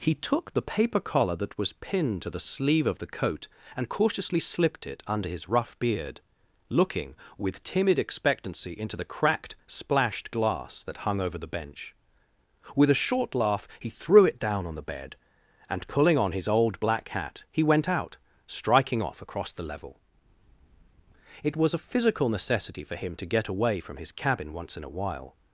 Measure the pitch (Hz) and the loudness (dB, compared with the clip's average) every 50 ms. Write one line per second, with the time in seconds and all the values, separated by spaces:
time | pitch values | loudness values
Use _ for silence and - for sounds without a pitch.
0 | - 160 156 - - - 277 330 - - _ - - - - - 226 233 - 196 | 2 2 0 0 0 0 0 0 -2 -2 _ -2 -2 0 0 0 0 2 2 -2
1 | - - - 143 117 90 87 85 101 - - - 101 - - _ - - - 190 | -2 2 2 2 2 2 2 -2 -4 -6 -2 -4 -4 -4 -4 _ -8 -4 -2 0
2 | 165 127 101 85 - 107 - - - - - - 135 143 160 160 143 110 90 - | 0 0 0 -2 -4 -6 -6 -6 -6 -6 -4 -2 2 2 4 4 4 2 0 -2
3 | - - - - - 120 - - - - _ - - - - 127 131 - - - | -8 -12 -4 -2 -2 -2 -2 -4 -10 -18 _ -20 -20 -12 -6 -6 -6 -6 0 2
4 | 214 220 - - 190 - 175 170 - - - - 175 156 - - - - 67 - | 2 2 2 0 -4 -2 -2 0 0 0 2 2 2 2 0 -4 -10 -10 -10 -10
5 | - - 107 107 95 82 87 85 - - 110 120 117 - - _ 123 120 107 90 | -4 -2 -2 -2 -2 -4 -6 -6 -4 0 0 0 0 0 -6 _ 0 0 0 0
6 | 76 69 - - _ _ _ _ _ _ _ _ _ _ - 147 185 - - 92 | -4 -8 -10 -12 _ _ _ _ _ _ _ _ _ _ 2 2 2 2 0 -6
7 | 71 67 67 _ - - - - 98 95 90 - _ - - 190 190 196 170 123 | -6 -6 -14 _ -20 -20 -10 -4 -4 -4 -4 -4 _ -2 0 2 2 4 2 2
8 | 113 - - - - 143 135 - - 98 85 - - 90 85 - 107 107 - 85 | 0 -2 -4 0 0 0 0 0 -4 -6 -6 -4 -6 -6 -6 -6 -6 -6 -6 -8
9 | - - - - - 151 156 - - - - _ _ - - - - - 143 139 | -8 -10 -4 0 2 2 2 0 -6 -16 -18 _ _ -10 -10 -10 -2 0 2 2
10 | 127 113 - - - - - 113 110 110 95 69 64 - - - - - - - | 2 2 -2 -6 -12 -6 -2 0 2 2 0 -2 -6 -12 -14 -12 -10 -10 -10 -4
11 | - 107 101 98 92 90 80 82 80 80 - 87 76 71 71 - - - _ _ | -2 -2 0 0 0 -2 -2 -6 -8 -6 -6 -8 -8 -8 -12 -14 -16 -16 _ _
12 | _ _ _ _ _ _ _ _ _ _ _ _ _ - - 135 143 139 139 - | _ _ _ _ _ _ _ _ _ _ _ _ _ -6 2 4 4 4 4 2
13 | - - 254 254 240 - - 127 113 107 104 101 - - - - - 113 - - | 2 0 0 0 -2 -2 0 0 2 2 2 0 -4 -12 -18 -10 -10 -10 -10 -8
14 | - - 185 208 190 170 - - - 110 104 98 90 82 78 76 69 - 76 69 | 0 8 8 10 10 8 2 0 -2 0 0 0 -2 -4 -6 -6 -8 -8 -8 -8
15 | 67 - - _ _ _ _ _ _ _ _ _ - - 98 92 - - - 139 | -10 -14 -16 _ _ _ _ _ _ _ _ _ -8 -8 -6 -6 -6 -2 2 4
16 | 147 175 160 131 104 92 82 95 87 110 104 113 117 113 101 - - 110 110 113 | 4 6 6 4 2 2 0 -2 0 2 4 4 4 2 2 0 0 0 0 0
17 | - - - 98 82 67 _ - - _ _ 160 160 151 151 151 151 185 185 147 | -2 -4 -4 -2 -2 -2 _ -14 -20 _ _ 0 4 4 4 4 4 2 0 -2
18 | - - - _ _ _ _ _ _ - - - - 107 117 135 135 - 127 113 | -2 -6 -10 _ _ _ _ _ _ -12 -12 -4 2 6 6 6 6 4 0 0
19 | 101 73 - - - - - 101 98 - - - 82 76 76 73 - 69 - _ | 0 -2 -4 -10 -16 -8 -6 -6 -6 -6 -6 -8 -8 -8 -8 -10 -12 -16 -18 _
20 | _ _ _ _ _ _ _ _ _ _ _ _ _ _ _ _ - _ _ - | _ _ _ _ _ _ _ _ _ _ _ _ _ _ _ _ -20 _ _ -20
21 | _ _ _ _ _ - - - - 151 147 156 160 156 - 165 - - - 254 | _ _ _ _ _ -20 -20 -6 -4 -4 0 2 2 2 2 -2 -6 -2 -2 2
22 | 233 233 - - 143 117 110 98 - - 123 104 - - 92 - 76 - 87 - | 2 2 2 4 2 2 2 0 2 2 2 2 2 -4 -8 -10 -8 -8 -8 -6
23 | 98 90 82 - 95 85 110 113 107 - 95 95 113 117 104 90 - - - - | -6 -6 -6 -6 -4 0 0 0 0 0 -2 0 2 2 2 0 -4 -10 -12 -10
24 | 80 - - - - 139 127 - - 76 78 85 85 - - - 76 67 73 90 | -10 -10 -10 -4 -2 0 0 0 -4 -8 -8 -10 -8 -8 -10 -10 -10 -10 -6 -4
25 | 98 95 82 67 65 65 _ _ _ _ | -4 -4 -4 -6 -10 -14 _ _ _ _